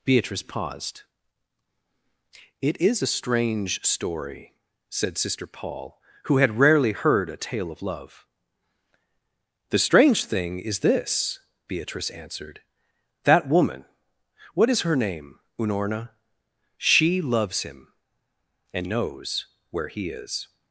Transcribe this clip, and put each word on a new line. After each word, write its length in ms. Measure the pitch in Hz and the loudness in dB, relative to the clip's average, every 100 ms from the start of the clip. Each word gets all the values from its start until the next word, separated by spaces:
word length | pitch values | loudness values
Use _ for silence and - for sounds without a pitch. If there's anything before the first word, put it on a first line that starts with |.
Beatrice 380 | - 127 - 95 | 4 2 2 -8
paused. 640 | - - 80 69 - - - _ _ _ _ _ _ _ _ _ _ _ _ - - _ | -6 -6 -6 -6 -12 -12 -20 _ _ _ _ _ _ _ _ _ _ _ _ -20 -20 _
"It 200 | 135 147 | -2 2
is 220 | 180 240 | 2 2
a 140 | 131 - | -2 -2
strange 680 | 127 120 117 110 95 - | 0 2 2 0 -2 -2
story," 680 | - - 92 80 71 67 - _ _ _ _ | -2 -2 -2 -4 -6 -10 -18 _ _ _ _
said 280 | - 98 85 | -4 -4 -2
Sister 280 | - - | -4 -6
Paul, 560 | 87 - 90 69 67 _ _ _ | -10 -10 -8 -8 -12 _ _ _
who 140 | - 135 | 0 2
had 220 | 127 110 | 4 6
rarely 320 | 139 156 123 | 6 6 4
heard 380 | 101 160 113 85 | 2 2 2 0
a 80 | 80 | -8
tale 340 | - 117 87 | -6 -4 -6
of 100 | 78 | -6
love. 440 | 98 80 67 - _ _ _ _ _ _ _ _ _ _ _ _ _ _ _ | -6 -6 -10 -20 _ _ _ _ _ _ _ _ _ _ _ _ _ _ _
"The 100 | 101 | -2
strange 460 | - 180 294 233 | 6 6 8 4
thing 340 | - 101 87 90 | 0 -2 -2 -6
is 200 | 107 101 | -6 0
this," 600 | 170 254 - - - - _ _ _ | 2 0 -2 -4 -4 -10 _ _ _
Beatrice 420 | 90 78 - - | -8 -6 -8 -8
answered. 520 | - 78 - 78 - _ _ _ _ _ _ | -10 -14 -14 -14 -18 _ _ _ _ _ _
"That 240 | 143 170 135 | 4 4 6
woman 380 | 165 113 67 - _ _ _ _ _ - | 2 2 -2 -16 _ _ _ _ _ -8
what 180 | - 233 | 0 2
is 100 | 254 | 2
her 160 | 170 147 | 0 0
name? 420 | 107 82 71 71 _ - | 0 -4 -10 -20 _ -4
Unorna? 540 | 107 101 101 110 117 _ _ _ _ _ _ _ | -2 0 -2 -4 -6 _ _ _ _ _ _ _
She 440 | - - 160 185 | 2 2 4 0
loves 400 | 147 117 104 - | 0 0 0 -4
him, 320 | - 67 - _ _ _ _ _ _ _ _ | -8 -12 -20 _ _ _ _ _ _ _ _
and 120 | 92 | -6
knows 640 | 90 113 90 67 69 - - _ _ | -2 -2 -2 -6 -8 -10 -10 _ _
where 160 | 85 76 | -6 -6
he 240 | 104 90 | -6 -6
is." 380 | 65 62 - - _ _ | -8 -10 -10 -10 _ _